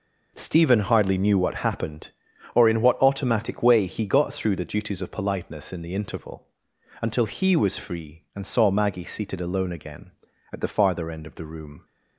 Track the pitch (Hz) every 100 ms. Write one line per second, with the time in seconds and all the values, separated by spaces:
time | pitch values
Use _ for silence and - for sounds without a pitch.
0 | _ _ _ - - 170 151 117 101 113
1 | 98 95 101 98 90 - 117 101 80 76
2 | - _ _ _ - 123 117 113 120 -
3 | 135 139 127 113 - - 120 117 92 -
4 | 101 135 - - 113 90 85 107 - 98
5 | 90 - 98 98 - 80 - 87 85 95
6 | 101 90 - - _ _ _ _ _ -
7 | 113 127 110 - 190 175 101 - - 85
8 | 78 80 _ 104 98 - 107 98 104 95
9 | 87 - 101 87 87 95 92 85 - 78
10 | 87 _ _ _ _ 82 87 - 98 85
11 | 82 80 78 - 80 80 76 76 _ _
12 | _